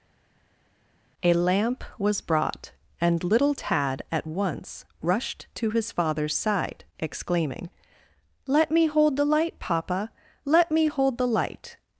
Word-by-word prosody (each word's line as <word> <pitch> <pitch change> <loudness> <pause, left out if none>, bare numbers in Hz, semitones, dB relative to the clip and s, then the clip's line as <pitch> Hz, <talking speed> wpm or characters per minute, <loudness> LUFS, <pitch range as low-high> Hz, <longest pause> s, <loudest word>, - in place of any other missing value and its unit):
A 175 -1 +5
lamp 190 +8 +1 0.2
was 205 -1 +1
brought, 155 -2 -1 0.3
and 170 0 +2
little 240 +10 +3
Tad 140 - -1
at 160 -1 -1
once 180 +2 -4 0.2
rushed 180 +9 -2
to 225 -2 -1
his 225 0 0
father's 155 -3 -1
side, 210 -4 -1 0.2
exclaiming: 165 0 -3 0.8
"Let 295 +3 +3
me 330 +1 +5
hold 305 -2 +3
the 290 - +2
light, 305 +3 +1
Papa! 180 +5 -2 0.3
let 330 +3 +4
me 315 0 +3
hold 270 -3 +1
the 250 0 0
light!" 470 - -3
210 Hz, 130 wpm, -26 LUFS, 170-290 Hz, 0.8 s, A